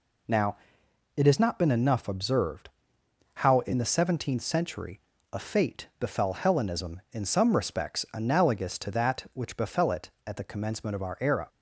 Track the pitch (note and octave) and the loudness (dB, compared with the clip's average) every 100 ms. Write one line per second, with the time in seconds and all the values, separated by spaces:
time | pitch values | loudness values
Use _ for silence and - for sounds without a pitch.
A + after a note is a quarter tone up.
0 | _ _ - A2 G2+ - - _ _ _ | _ _ -2 2 2 -2 -20 _ _ _
1 | _ - C#3+ C#3 A3+ - E3 A#2 C3 B2+ | _ 4 4 6 2 2 2 4 4 2
2 | - F#2+ G#2+ C3 E2+ D2 - _ _ _ | 0 -4 0 0 0 -4 -18 _ _ _
3 | _ _ _ - C#3 C3 - B2+ A#2 - | _ _ _ 0 4 4 2 -2 0 0
4 | F3 E3 - B2 - D#3+ E3+ - F2 F2 | 0 0 -2 -4 -2 -2 -2 -6 -10 -12
5 | _ _ _ F#2+ - G#3+ D#3 - - _ | _ _ _ -10 -2 0 0 -4 -20 _
6 | A#2 - G2 F#2 F3+ E3+ G2+ F2 F2+ E2+ | -4 0 -2 2 2 2 0 -4 -6 -10
7 | _ A#2 G2+ F3 A#3 D#3+ - - D#2 - | _ -8 -2 2 4 2 0 -6 -4 -6
8 | - G#2+ A2+ D#3 E3 G2+ F2+ - - A2+ | -8 -4 0 4 4 2 -4 -6 -4 0
9 | A#2+ C3 - - B2 - A2 - D#3+ F2+ | 0 -2 -8 -10 -8 -4 -4 0 0 0
10 | - _ - G2+ G2 G#2 G#2+ A2 A2 G2+ | -6 _ -12 -10 -8 -6 -4 -4 -6 -6
11 | F#2 - C3+ A#2+ D#2 _ | -6 -4 -2 -2 -4 _